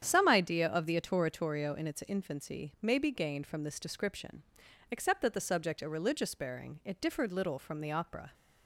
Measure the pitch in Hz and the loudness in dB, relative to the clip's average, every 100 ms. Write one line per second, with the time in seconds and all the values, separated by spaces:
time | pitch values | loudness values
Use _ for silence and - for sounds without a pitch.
0 | - 359 381 220 170 170 165 170 160 170 | 6 6 8 6 6 2 4 2 2 0
1 | - 185 160 - 160 147 147 147 160 - | 2 2 2 0 -2 0 -2 -2 -4 -6
2 | - 196 - 147 - - 151 - 214 269 | -4 -4 -2 -8 -6 -8 -8 -4 2 2
3 | 302 247 156 143 143 156 151 - 165 - | 2 0 -2 -2 -4 -4 -4 -6 -8 -2
4 | 202 - - - - - - - - 240 | -4 -4 -12 -14 -20 -20 -20 -20 -10 -2
5 | - 392 247 202 - 175 165 151 151 160 | 0 2 0 0 0 0 0 -4 -4 0
6 | 196 302 202 - 131 123 127 147 - 185 | 0 0 -2 -4 -8 -8 -10 -10 -10 -2
7 | 320 - 233 180 185 135 - 156 151 156 | -2 0 -2 0 -2 -4 -6 -6 -2 -2
8 | 165 - - - _ _ | -4 -10 -14 -20 _ _